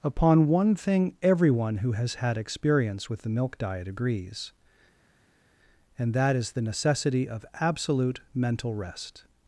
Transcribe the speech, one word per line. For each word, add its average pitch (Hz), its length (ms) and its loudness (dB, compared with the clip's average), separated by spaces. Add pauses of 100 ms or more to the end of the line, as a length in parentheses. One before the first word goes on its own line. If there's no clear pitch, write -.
Upon 160 440 6
one 190 260 4
thing 190 480 0
everyone 135 560 4
who 117 140 -2
has 117 240 -2
had 120 200 -2
experience 113 760 -2
with 110 140 -8
the 113 60 -6
milk 123 300 -2
diet 95 300 -6
agrees, 104 640 -6 (1400)
and 117 160 -2
that 131 220 2
is 120 160 -2
the 127 100 -4
necessity 127 680 0
of 110 160 -10 (120)
absolute 143 680 -2 (140)
mental 120 400 -2
rest. - 500 -12 (220)